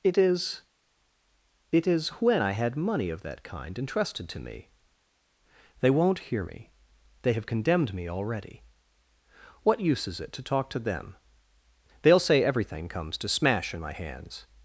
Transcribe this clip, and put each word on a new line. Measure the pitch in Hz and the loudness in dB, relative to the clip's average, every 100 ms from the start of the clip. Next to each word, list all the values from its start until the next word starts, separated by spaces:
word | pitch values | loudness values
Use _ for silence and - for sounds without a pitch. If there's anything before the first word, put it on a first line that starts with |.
'It | 190 185 | 4 4
is | 185 180 - - _ _ _ _ _ _ _ _ _ _ _ | 4 4 -2 -8 _ _ _ _ _ _ _ _ _ _ _
it | 165 180 | 2 4
is | 170 156 - | 0 -2 0
when | 233 208 | 2 4
I | 98 | 2
had | 101 120 135 | 0 -2 0
money | 185 196 92 | -2 0 -2
of | 80 | -4
that | 80 65 | -8 -10
kind | - 80 67 92 | -12 -12 -10 -8
entrusted | 135 208 208 - 92 | -4 -2 -2 -6 -10
to | - | -10
me! | 60 55 - _ _ _ _ _ _ _ _ _ - - | -10 -14 -16 _ _ _ _ _ _ _ _ _ -20 0
They | 131 | 2
won't | 139 180 190 - | 4 4 2 -4
hear | 113 | -6
me. | 82 82 - _ _ _ _ _ | -6 -12 -20 _ _ _ _ _
They | 123 | -2
have | 113 107 | -2 -2
condemned | 113 113 175 127 | -2 2 2 0
me | 95 85 | -4 -6
already. | 90 104 110 - - - _ _ _ _ _ _ - - - | -6 -4 -6 -8 -20 -20 _ _ _ _ _ _ -20 -20 -2
What | 208 233 | 0 2
use | 180 131 104 | 2 0 -2
is | 85 | -8
it | 73 | -10
to | - | -10
talk | - 135 131 | -2 -2 -2
to | 127 | -6
them? | 113 85 - - _ _ _ _ _ _ _ _ | -4 -6 -8 -18 _ _ _ _ _ _ _ _
They'll | 151 180 | 6 6
say | - 147 | 6 4
everything | 120 123 98 78 82 | 4 2 -2 -6 -6
comes | 90 80 - | -6 -6 -6
to | 101 | -4
smash | - 147 104 - | 2 2 2 -2
in | 85 | -8
my | 78 | -8
hands. | - 80 65 - - - - | -8 -10 -10 -14 -18 -20 -20